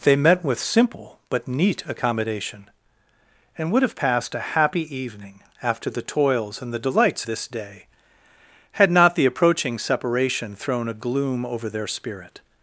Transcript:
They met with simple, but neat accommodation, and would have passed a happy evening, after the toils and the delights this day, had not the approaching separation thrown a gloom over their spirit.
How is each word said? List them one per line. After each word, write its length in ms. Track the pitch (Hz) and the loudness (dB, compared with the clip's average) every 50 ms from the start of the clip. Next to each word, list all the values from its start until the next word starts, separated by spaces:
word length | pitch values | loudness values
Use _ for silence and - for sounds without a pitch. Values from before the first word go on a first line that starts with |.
They 140 | - 151 139 | 6 4 4
met 280 | 143 143 160 185 180 - | 6 6 4 4 4 2
with 160 | 147 120 - | -2 -2 -2
simple, 600 | - - - 220 254 226 - - - - - _ _ _ | -4 2 4 4 4 4 0 -10 -16 -18 -20 _ _ _
but 180 | - 123 - | -4 -4 -2
neat 360 | 131 123 135 175 208 - - - | -4 -2 0 2 0 0 -2 -6
accommodation, 800 | 156 123 - - 120 117 113 110 113 110 104 - - - 107 101 _ _ _ _ _ _ _ _ _ _ _ _ _ _ _ _ _ _ | -8 -4 -2 0 0 0 0 -2 -2 -4 -6 -8 -10 -12 -14 -20 _ _ _ _ _ _ _ _ _ _ _ _ _ _ _ _ _ _
and 140 | - 160 165 | -6 -2 0
would 120 | 190 262 262 | 2 2 2
have 120 | - - | 2 0
passed 380 | - 143 135 123 123 - - - | 0 0 2 2 2 0 -2 -8
a 60 | 120 | -8
happy 560 | 104 - - 160 156 151 - 175 160 147 143 | -8 -2 2 2 2 4 2 -2 -4 -4 -6
evening, 460 | 131 131 120 104 104 101 98 98 - _ _ _ _ - | -8 -8 -8 -8 -12 -16 -16 -18 -20 _ _ _ _ -2
after 260 | 120 113 - - 131 | -2 -2 0 -4 -4
the 120 | - 120 | -4 -4
toils 600 | 113 - - 151 143 139 131 120 110 104 - - | -6 -4 0 2 2 2 2 0 -2 -4 -8 -10
and 120 | 127 123 117 | -8 -6 -6
the 60 | 113 | -4
delights 460 | 113 135 135 208 240 190 131 - - | -4 0 2 4 2 2 0 -4 -6
this 220 | 117 113 - - | -6 -6 -6 -8
day, 400 | - - 113 104 101 101 101 - _ _ _ _ _ _ _ _ _ _ _ _ _ _ _ _ _ | -10 -10 -10 -10 -10 -16 -20 -20 _ _ _ _ _ _ _ _ _ _ _ _ _ _ _ _ _
had 180 | - - 202 175 | 4 4 4 6
not 240 | 175 175 175 170 170 | 8 6 6 6 6
the 100 | - 139 | 4 2
approaching 540 | 127 - - 175 170 165 - - 131 120 110 | 2 4 4 4 4 4 2 -2 -4 -4 -6
separation 760 | - - 135 - - 123 120 123 131 131 127 - 120 104 98 | -2 -2 -2 -2 -2 -2 0 0 0 0 -2 -4 -6 -8 -10
thrown 340 | - - - 127 120 117 117 | -8 -4 -4 -2 -2 -2 -4
a 60 | 113 | -6
gloom 520 | 110 110 123 127 139 139 135 127 120 123 | -6 -6 -2 -2 -2 -2 -2 -2 -4 -4
over 240 | 123 123 113 113 107 | -4 -6 -6 -6 -6
their 160 | 101 107 107 | -4 -4 -6
spirit. 540 | - - - - 120 104 95 87 90 _ - _ _ _ _ | -6 -8 -8 -8 -10 -10 -10 -12 -18 _ -20 _ _ _ _